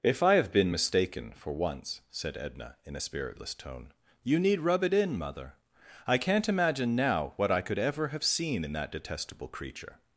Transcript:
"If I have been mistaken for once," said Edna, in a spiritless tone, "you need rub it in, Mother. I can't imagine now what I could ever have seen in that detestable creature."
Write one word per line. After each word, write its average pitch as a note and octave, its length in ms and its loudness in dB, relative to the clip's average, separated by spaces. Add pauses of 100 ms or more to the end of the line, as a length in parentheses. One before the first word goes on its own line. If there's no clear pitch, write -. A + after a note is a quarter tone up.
"If - 200 4
I F#3 120 8
have B2+ 160 2
been F#2 220 6
mistaken E2+ 600 0
for - 200 -10
once," D2 480 -4 (100)
said - 280 -8
Edna, B1 380 -10 (100)
in C#2+ 100 -10
a C#2 60 -6
spiritless - 560 -8
tone, B1 360 -14 (300)
"you C#3+ 160 2
need F#3+ 220 4
rub F3 240 2
it F3+ 100 2
in, F#3+ 240 2
Mother. C#2 360 -8 (520)
I B2+ 120 4
can't G3+ 300 2
imagine D3+ 460 2
now A#2 420 2
what G2 140 2
I F#2 120 4
could G2+ 180 -2
ever C#3+ 280 0
have C#3+ 160 -4
seen C#3 400 0
in D2 100 -4
that D2+ 180 -4
detestable D2+ 560 -8
creature." - 500 -12 (180)